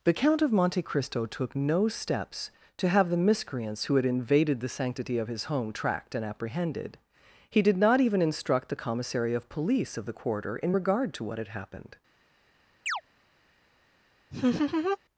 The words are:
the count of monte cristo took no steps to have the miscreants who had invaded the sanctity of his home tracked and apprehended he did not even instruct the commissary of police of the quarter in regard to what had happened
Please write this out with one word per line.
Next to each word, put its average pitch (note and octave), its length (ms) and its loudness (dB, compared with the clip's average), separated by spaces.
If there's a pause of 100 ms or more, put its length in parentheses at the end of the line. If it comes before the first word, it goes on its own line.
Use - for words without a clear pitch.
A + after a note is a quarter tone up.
the E3+ 100 4
count D4+ 280 2
of D4 100 4
monte F3+ 300 2
cristo B2+ 460 -2
took - 280 -6
no D#3 320 2
steps - 640 -4 (280)
to F#3 120 0
have F3+ 220 4
the F3 120 2
miscreants A#2+ 640 0
who C#3 120 4
had B2+ 80 4
invaded C3 540 2
the B2 100 -4
sanctity B2 500 -4
of A2+ 80 -2
his A2+ 160 -6
home B2 280 -2
tracked - 440 -4
and A2 100 -2
apprehended A2+ 720 -6 (500)
he - 140 4
did G3 160 4
not A3 240 6
even G#3 180 4
instruct D3+ 500 0
the - 120 -6
commissary A#2+ 540 -2
of A#2 120 -4
police E3 520 -2
of G#2 80 -8
the - 80 -6
quarter G#2+ 420 -4
in F3+ 180 -2
regard F#3+ 440 0
to - 80 -8
what A2 160 -4
had G#2+ 80 -6
happened - 500 -12 (3250)